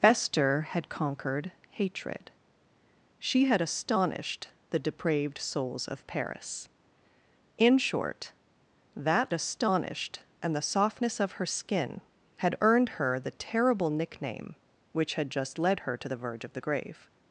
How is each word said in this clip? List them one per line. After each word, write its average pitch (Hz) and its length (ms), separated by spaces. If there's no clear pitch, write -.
Esther 151 580
had 156 280
conquered 147 600
hatred, - 640
she 254 260
had 254 160
astonished - 880
the 160 80
depraved 147 580
souls - 500
of - 200
Paris; - 600
in 247 200
short, - 560
that 156 380
astonished - 880
and 165 140
the 151 60
softness 214 580
of 196 140
her 185 120
skin - 560
had - 220
earned 233 300
her 131 300
the 131 120
terrible 226 580
nickname 151 680
which 160 220
had 147 160
just - 280
led 180 220
her 123 160
to - 120
the 127 80
verge 120 280
of 120 100
the 131 60
grave. - 500